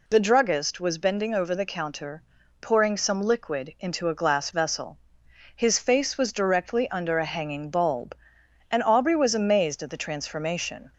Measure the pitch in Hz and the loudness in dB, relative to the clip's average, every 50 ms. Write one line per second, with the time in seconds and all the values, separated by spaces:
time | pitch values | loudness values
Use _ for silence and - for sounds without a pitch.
0 | _ _ 220 220 202 208 240 262 269 185 160 143 147 - - - 175 180 160 160 | _ _ 4 4 6 6 4 4 6 4 0 0 -2 -4 -6 -2 -2 -2 -2 0
1 | 175 190 196 208 214 220 226 196 180 170 180 185 196 190 - 180 156 151 147 - | 0 0 0 0 -2 -2 0 -2 0 0 -2 -2 -2 -4 -4 -6 -6 -6 -6 -10
2 | 156 143 147 160 _ _ _ _ _ _ _ _ - - 226 220 214 214 208 196 | -10 -12 -12 -14 _ _ _ _ _ _ _ _ -2 2 4 4 4 2 0 -2
3 | - - 202 196 202 214 233 233 - - 151 135 131 160 - _ - 180 165 - | -2 -2 -2 0 2 0 0 0 -2 -6 -6 -6 -6 -8 -12 _ -8 -6 -6 -2
4 | 175 170 156 - 170 156 143 143 143 - - 165 160 156 - - 139 - 151 - | -2 -2 -2 0 2 2 2 2 0 -2 -2 -2 -2 -2 -2 -6 -8 -12 -14 -20
5 | _ _ _ _ _ - - - - - - - 233 233 214 - - - 247 277 | _ _ _ _ _ -20 -20 -20 -20 -20 -6 0 0 2 2 2 2 2 2 2
6 | 277 269 - - 262 208 - - 196 190 185 180 180 - - 233 254 - - 180 | 2 -2 -2 -2 -2 -2 0 0 2 2 2 2 0 0 -2 -2 -2 -2 -4 -4
7 | 175 165 165 165 160 156 - 170 156 151 143 143 151 147 151 175 175 160 139 120 | -2 0 0 0 0 -2 -4 -6 -6 -6 -6 -8 -8 -2 0 2 2 2 0 -2
8 | 120 - - _ _ _ _ _ _ _ _ _ _ _ 226 240 220 214 220 240 | -6 -12 -16 _ _ _ _ _ _ _ _ _ _ _ -2 0 4 4 4 4
9 | 254 320 339 311 277 240 220 220 208 208 208 202 175 151 139 - 151 151 - - | 4 2 2 4 2 2 2 0 2 4 4 4 4 0 -2 -6 -8 -10 -8 -8
10 | - - 151 147 - - - 156 156 160 175 170 - - 110 104 - 127 _ | -6 -6 -6 -6 -6 -8 -6 -6 -4 -4 -4 -4 -6 -8 -8 -12 -16 -20 _